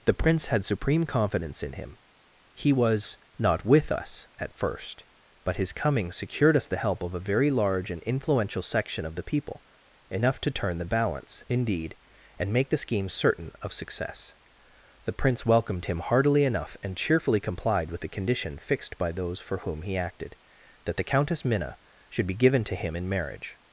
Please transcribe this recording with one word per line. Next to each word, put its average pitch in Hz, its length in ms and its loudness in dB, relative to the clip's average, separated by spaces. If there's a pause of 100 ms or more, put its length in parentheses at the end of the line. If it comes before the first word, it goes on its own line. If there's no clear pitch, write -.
"The 107 100 6
Prince 160 320 2
had 107 180 0
supreme 147 380 0
confidence 98 580 0
in 69 120 -6
him. 69 260 -12 (560)
He 143 180 2
was 113 460 2 (180)
not 85 260 2
with 135 280 6
us - 360 -6 (120)
at - 160 -8
first; - 500 -4 (380)
but 92 140 -2
his 92 140 0
coming 127 400 0
secured 147 460 2
us - 80 2
the 90 160 -4
help 98 220 0
of 87 100 -4
a 90 60 -4
very 104 320 2
large 98 400 0
and 85 100 -6
influential 123 640 0
section - 420 -2
of 82 80 -6
the 85 80 -4
people - 420 -4 (460)
enough 110 320 0
to - 100 0
turn 87 280 -2
the 85 100 -4
balance, 110 580 -2
indeed, 110 480 -2 (440)
and 98 120 0
make 127 200 2
the 151 60 2
scheme 98 320 -2
certain - 420 0 (100)
of - 120 -6
success. - 600 -8 (680)
The 110 100 -2
Prince - 320 2
welcomed 110 400 4
him 85 140 -2
heartily 143 460 4
enough, 101 360 -2
and 95 160 -6
cheerfully 139 420 2
complied 92 520 0
with 85 100 -6
the 80 80 -6
condition 95 480 -2
fixed - 400 -4
by 87 140 0
those 87 280 -4
for - 200 -6
whom 80 240 -6
he 95 120 -4
acted 87 400 -6 (500)
that 85 120 -2
the 95 60 -2
Countess 147 420 0
Minna 98 320 0 (320)
should - 160 0
be 92 80 -2
given 127 300 6
to 101 120 -2
him 85 220 -4
in 90 140 -4
marriage." 78 500 -4 (140)